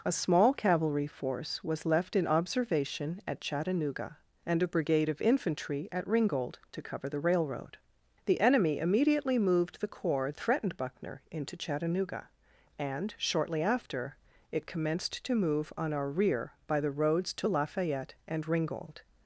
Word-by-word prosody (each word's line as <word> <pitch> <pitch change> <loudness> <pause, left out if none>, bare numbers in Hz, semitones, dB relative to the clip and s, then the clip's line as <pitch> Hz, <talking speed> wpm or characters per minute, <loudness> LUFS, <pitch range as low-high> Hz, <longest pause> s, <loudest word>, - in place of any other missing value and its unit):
A - - 0
small 185 +7 +6
cavalry 160 - +2
force 130 0 -5
was 160 0 -3
left 165 +4 +2
in 190 -4 +4
observation 165 - 0
at - - -4
Chattanooga, 150 -1 -3 0.3
and 170 +1 +2
a - - +3
brigade 155 -2 +2
of 155 -1 -3
infantry 160 - +1
at 180 0 -4
Ringgold 205 - +1
to - - -9
cover 135 - -7
the 145 +1 -4
railroad. 165 -5 0 0.5
The - - +2
enemy 210 - +5
immediately 260 - +3
moved 180 -5 +2
the 210 - -2
corps 140 -9 -1
threatened 225 - 0
Buckner 130 -1 -8
into 155 +2 -6
Chattanooga, 170 +4 -3 0.5
and, 145 +9 -4
shortly 160 -1 0
after, 155 - -1 0.3
it 155 0 -3
commenced 160 +1 -3
to 255 - 0
move 155 -7 +1
on 155 -1 -2
our 140 -1 -2
rear 195 +8 +1 0.2
by 150 -2 +1
the 150 0 0
roads 155 +5 +1
to - - -1
Lafayette 150 -5 -1
and 155 -1 -3
Ringgold. 160 -1 -3
160 Hz, 150 wpm, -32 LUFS, 150-185 Hz, 0.5 s, small